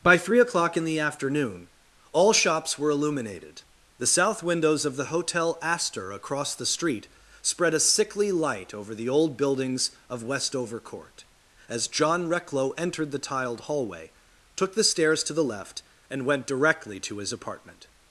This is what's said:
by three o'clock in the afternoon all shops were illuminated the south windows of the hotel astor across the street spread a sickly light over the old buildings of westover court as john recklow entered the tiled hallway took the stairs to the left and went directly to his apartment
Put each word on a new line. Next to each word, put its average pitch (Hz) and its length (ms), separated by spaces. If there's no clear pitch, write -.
by 175 140
three 196 220
o'clock 170 360
in 165 80
the 160 160
afternoon 139 680
all 190 220
shops 160 460
were 147 100
illuminated 120 720
the 123 100
south 202 320
windows 165 420
of 139 120
the 135 180
hotel 170 480
astor 156 500
across 139 440
the 123 100
street 131 420
spread 165 320
a 151 40
sickly 208 520
light 139 420
over 104 220
the 113 120
old 143 300
buildings 131 540
of 123 140
westover 123 560
court - 460
as 117 180
john 165 400
recklow 143 520
entered 160 320
the 139 80
tiled 127 500
hallway 101 420
took 190 180
the 220 100
stairs 156 420
to - 80
the 156 100
left 107 400
and 131 160
went 135 220
directly 135 540
to 104 180
his 101 120
apartment 95 560